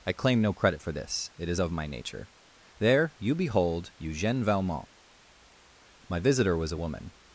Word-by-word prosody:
I - - 0
claim 125 -4 +3
no 105 -2 +3
credit - - +2
for - - -5
this; - - -4
it 85 - -7
is 85 +2 0
of 90 -3 +1
my 80 -3 -4
nature. 75 -2 -9 0.5
There 140 +8 +5
you 120 +9 0
behold 90 - 0
Eugène 105 +11 -1
Valmont. 95 -7 0 1.2
My 85 - -3
visitor 120 -6 +4
was 80 -1 -3
a 85 - -4
woman. 80 -1 -8
95 Hz, 170 wpm, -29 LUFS, 85-120 Hz, 1.2 s, There